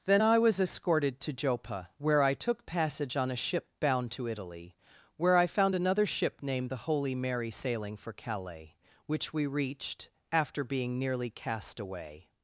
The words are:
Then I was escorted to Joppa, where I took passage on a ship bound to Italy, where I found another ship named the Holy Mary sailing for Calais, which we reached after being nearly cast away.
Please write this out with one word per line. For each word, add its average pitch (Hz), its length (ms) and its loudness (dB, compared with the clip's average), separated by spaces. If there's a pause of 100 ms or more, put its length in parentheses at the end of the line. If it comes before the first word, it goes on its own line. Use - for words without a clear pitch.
Then 202 180 6
I 226 180 6
was 226 220 4
escorted 156 580 2
to 151 140 -4
Joppa, 120 560 -2 (100)
where 147 240 4
I 139 100 4
took - 320 -2
passage 151 520 -2
on 131 160 0
a 120 100 -4
ship - 240 -2 (140)
bound 127 320 0
to 123 160 -4
Italy, 87 480 -8 (400)
where 180 200 4
I 175 120 4
found 196 260 2
another 185 320 2
ship - 380 -4
named 131 260 -2
the 120 160 -8
Holy 143 320 0
Mary 123 360 -2
sailing 110 440 -4
for 110 160 -10
Calais, 90 640 -8 (300)
which - 280 -4
we 151 140 0
reached 139 600 -6 (240)
after 151 320 0
being 123 340 -2
nearly 127 300 -2
cast - 500 -6
away. 85 480 -8 (160)